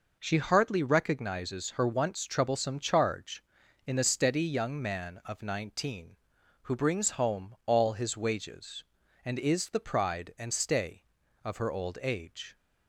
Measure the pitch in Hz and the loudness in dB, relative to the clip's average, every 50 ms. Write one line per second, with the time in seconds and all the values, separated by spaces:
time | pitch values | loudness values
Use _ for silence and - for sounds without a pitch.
0 | _ _ _ _ - - 160 156 - - 180 196 226 - 214 185 147 123 147 160 | _ _ _ _ -2 2 2 2 4 6 6 6 6 4 2 0 4 4 4 4
1 | - - 151 131 120 104 92 90 90 85 98 92 - - - - 127 120 113 127 | 4 2 -2 -2 -2 -4 -4 -4 -4 -6 -8 -8 -8 -6 0 2 2 2 4 2
2 | 139 180 196 - - - - - 131 123 135 - - 139 131 147 - - - 160 | 0 0 -2 -8 -8 -2 0 0 2 2 0 -2 -2 -4 -4 -4 -2 4 4 6
3 | 135 98 87 92 - - - - _ _ _ _ _ _ _ _ _ - 127 131 | 6 4 0 -4 -10 -14 -14 -14 _ _ _ _ _ _ _ _ _ -2 0 2
4 | 127 - - - 143 127 123 151 170 165 143 123 117 123 143 147 127 104 98 92 | 2 2 2 4 4 4 4 2 -2 0 0 0 0 0 -4 -4 -2 -2 -4 -4
5 | 90 87 87 - _ - 107 _ - 104 98 101 107 104 _ - - 143 120 90 | -6 -8 -12 -12 _ -10 -10 _ -4 -4 -4 -4 -4 -6 _ -6 -6 -6 -6 -8
6 | 82 85 95 _ _ _ _ _ _ _ _ _ _ - 131 123 143 151 170 196 | -12 -16 -20 _ _ _ _ _ _ _ _ _ _ -4 -2 2 2 2 2 2
7 | 214 - - - 123 113 104 95 95 98 113 _ _ - 117 117 113 110 107 98 | 0 -2 0 2 0 0 0 -2 -8 -12 -16 _ _ 2 4 6 6 4 2 -2
8 | 123 110 - 110 107 113 110 104 - - 53 - - - - - - _ _ _ | -4 -4 -2 -2 0 0 0 -2 -6 -12 -14 -16 -16 -16 -16 -16 -16 _ _ _
9 | _ _ _ _ _ 127 123 120 - 143 165 180 - - - 220 - - - 117 | _ _ _ _ _ -6 -6 -2 2 2 2 2 0 -2 -4 -6 -4 0 0 2
10 | 98 90 85 85 87 - - - 113 120 - - - - 156 123 95 82 101 - | 2 2 -2 -4 -8 -12 -12 -10 -6 -6 -4 -4 0 0 0 0 0 -2 -10 -16
11 | _ _ _ _ _ _ _ _ _ 110 104 - 113 110 76 95 90 90 90 - | _ _ _ _ _ _ _ _ _ -8 -4 -2 -4 -2 -2 -2 -4 -4 -6 -4
12 | - 131 120 92 82 - _ - - - - _ _ _ _ _ _ | -4 -4 -4 -4 -6 -12 _ -16 -16 -16 -18 _ _ _ _ _ _